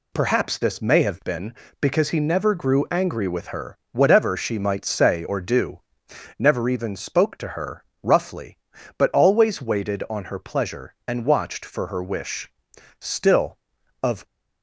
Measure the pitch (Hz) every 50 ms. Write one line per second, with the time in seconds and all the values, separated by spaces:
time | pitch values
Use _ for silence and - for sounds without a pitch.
0 | _ _ _ - 131 - 220 233 - - - - 120 107 - - 113 107 139 175
1 | 135 104 87 - - - 87 80 92 110 - - - - _ _ - 139 - 160
2 | 151 - - 156 147 151 170 185 185 214 202 165 - 131 131 139 143 - - 180
3 | 190 180 127 113 101 92 85 87 - - - 80 65 - - _ _ _ - 117
4 | 135 127 175 - 120 104 92 92 - - 117 104 98 101 98 98 - - - -
5 | 143 117 90 85 82 85 101 98 90 90 120 127 98 - - - _ _ _ _
6 | _ _ - - - - - - 110 143 139 123 117 123 127 113 117 107 98 -
7 | - - _ 170 196 214 - _ - 90 - 82 76 - - - _ _ _ _
8 | - 104 143 175 170 - - 80 71 - - _ _ _ _ - - - _ _
9 | 139 - - 139 147 185 208 220 226 226 196 - 131 110 107 101 95 101 101 95
10 | - - 110 104 92 - 101 92 _ - - 143 120 - 87 71 65 - _ _
11 | _ - 123 120 113 131 147 113 87 - - - - - - 110 95 85 98 90
12 | 92 92 98 85 - - - - - _ _ _ _ _ _ - - - _ _
13 | - - - - - 190 180 113 78 71 - _ _ _ _ _ _ _ _ _
14 | - 123 110 92 - _ _ _ _ _ _ _